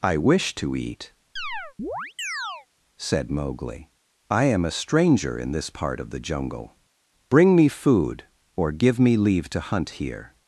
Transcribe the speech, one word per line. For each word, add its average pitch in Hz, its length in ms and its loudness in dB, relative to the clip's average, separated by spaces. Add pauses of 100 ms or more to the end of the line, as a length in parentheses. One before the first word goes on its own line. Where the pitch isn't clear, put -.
"I 90 140 0
wish 139 380 2
to 67 200 -4
eat," 60 380 -10 (1800)
said - 320 -4
Mowgli. 69 580 -8 (400)
"I 110 180 2
am 101 180 2
a 80 120 -4
stranger 135 600 2
in 62 140 -6
this 76 180 -4
part 65 320 -6
of 58 100 -10
the 67 100 -10
jungle. 64 580 -8 (500)
Bring 180 260 8
me 165 140 8
food, 90 560 2 (320)
or 80 160 0
give 117 260 2
me 120 200 4
leave 101 320 2
to 92 100 -4
hunt 80 400 -6
here." 58 340 -8 (140)